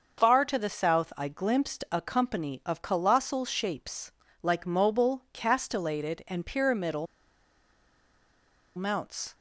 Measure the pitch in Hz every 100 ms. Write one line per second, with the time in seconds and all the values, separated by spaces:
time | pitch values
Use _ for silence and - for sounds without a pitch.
0 | _ - 226 254 277 269 208 - 175 165
1 | 160 - 143 147 196 254 277 - - 175
2 | - 247 247 190 151 131 - 165 - 180
3 | 190 254 - 262 254 - 208 143 - -
4 | - _ _ _ 170 170 180 175 208 214
5 | 247 262 _ - 226 262 - 214 165 151
6 | 151 165 - 180 - 269 269 226 170 151
7 | 165 _ _ _ _ _ _ _ _ _
8 | _ _ _ _ _ _ _ 180 196 202
9 | - - - _